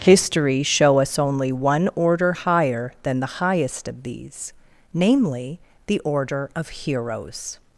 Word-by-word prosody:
History 160 -8 +5
show 145 -1 +5
us 135 +2 0
only 135 -2 0
one 140 +7 +1
order 170 +1 +2
higher 145 -9 0
than 130 -3 -2
the 130 - -3
highest 180 -5 -2
of 125 - -13
these: 120 - -11 0.4
namely, 170 - +1 0.3
the 205 -2 0
order 140 -2 -3
of 165 -2 -6
Heroes. 120 -8 -7
140 Hz, 130 wpm, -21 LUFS, 130-170 Hz, 0.4 s, History